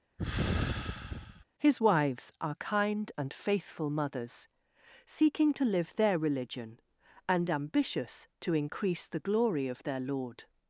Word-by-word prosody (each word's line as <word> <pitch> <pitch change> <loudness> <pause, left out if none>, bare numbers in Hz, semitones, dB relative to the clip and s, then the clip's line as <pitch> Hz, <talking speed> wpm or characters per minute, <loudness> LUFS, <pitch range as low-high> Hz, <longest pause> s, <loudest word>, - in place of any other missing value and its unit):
His 290 -6 +5
wives 150 - +4
are 160 -2 -2
kind 210 +3 0
and 140 -1 -4
faithful 170 -6 -2
mothers, 140 -5 -3 0.6
seeking 305 -1 +4
to 275 -1 +1
live 180 -7 0
their 210 -6 +4
religion 125 -6 -3 0.5
and 180 -1 +3
ambitious 150 - -1
to 175 - 0
increase 165 +4 -1
the 160 - -6
glory 200 - +2
of 125 - -7
their 135 -4 -3
Lord. 130 -2 -5
165 Hz, 120 wpm, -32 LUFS, 140-210 Hz, 0.6 s, His